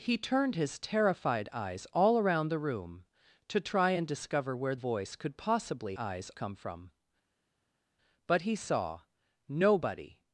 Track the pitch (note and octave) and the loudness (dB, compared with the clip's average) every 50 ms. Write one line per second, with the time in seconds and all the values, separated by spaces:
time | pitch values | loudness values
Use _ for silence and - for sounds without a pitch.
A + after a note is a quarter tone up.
0 | - - A#3 A3+ - - C4 C4+ C#4 C4 A#3+ E3 D#3 C3+ - - - - G#3+ G#3+ | 0 0 0 0 0 0 2 2 2 2 2 0 -2 -2 -2 -8 -8 -2 2 4
1 | G#3+ G3 F3 - - D3+ B2 A2 G#2 - - A#2+ G#2 F#2+ F2+ F#2+ - - - E3 | 4 4 2 2 0 0 0 0 -2 -4 -6 -6 -4 -4 -6 -8 -10 -2 2 4
2 | F#3+ A3 A#3 A#3 G#3 G3 E3+ D#3+ D#3 D#3 D#3+ D#3 D3 D3 B2 G2+ F2+ E2+ E2+ F2+ | 6 6 6 4 4 4 2 2 2 0 -2 -2 -2 -2 -2 -2 -6 -8 -12 -14
3 | - _ _ _ _ _ _ _ _ - - G#3 - - - G3 F3+ F#3 F#3 F3 | -18 _ _ _ _ _ _ _ _ -2 -2 -2 -2 0 2 2 4 4 2 0
4 | E3+ D3+ D3 - - - - D3 C3 C3+ C3 B2 C3+ C3+ C3+ B2 B2 B2 A#2 G2+ | 0 -2 -4 -6 -4 -2 -2 -2 0 -2 -4 -2 -2 -2 -2 -2 -2 -2 0 -2
5 | G2 - - _ - D3+ - - - G#3+ A3+ A3+ - - D#3+ B2 A2+ G2+ F#2+ G2 | -2 -6 -8 _ -8 -8 -8 -4 -2 0 0 0 -2 -6 -8 -6 -6 -8 -6 -4
6 | A#2 G2+ F#2 F2+ F2+ - - - B2 G2+ G2 - - G2+ F2 E2+ F2+ F2 _ _ | -4 -4 -4 -6 -8 -12 -10 -8 -8 -8 -8 -8 -10 -10 -10 -10 -14 -18 _ _
7 | _ _ _ _ _ _ _ _ _ _ _ _ _ _ _ _ _ _ _ _ | _ _ _ _ _ _ _ _ _ _ _ _ _ _ _ _ _ _ _ _
8 | _ _ _ _ _ - E3+ E3+ E3+ A3 A3+ - - - D#3+ A#2 F#2 D#2+ D#2+ E2+ | _ _ _ _ _ 0 0 2 2 0 -2 -2 -2 -2 0 0 0 -2 -6 -10
9 | _ _ _ _ _ _ _ _ _ - C#3 D#3 F#3 G#3 G#3+ F3+ C3+ A2+ F#2+ F2 | _ _ _ _ _ _ _ _ _ -8 0 4 6 6 6 4 2 -2 -4 -6
10 | D2+ - - _ _ _ | -12 -16 -18 _ _ _